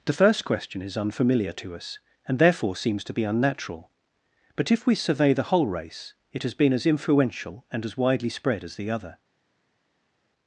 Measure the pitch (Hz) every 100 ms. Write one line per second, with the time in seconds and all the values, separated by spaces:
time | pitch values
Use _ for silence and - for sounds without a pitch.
0 | - 143 196 220 - 107 - 95 98 104
1 | 104 - 123 127 95 - 98 85 - -
2 | _ _ - 131 165 170 104 90 117 104
3 | - - 107 113 139 135 - 82 - _
4 | _ _ _ _ _ - 143 233 - 233
5 | - 139 147 135 120 185 123 87 80 -
6 | - _ _ - 127 - 143 127 165 156
7 | - 143 127 - - 104 _ 117 113 127
8 | 127 131 120 - 139 107 87 - 104 113
9 | 87 - _ _ _ _ _ _ _ _
10 | _ _ _ _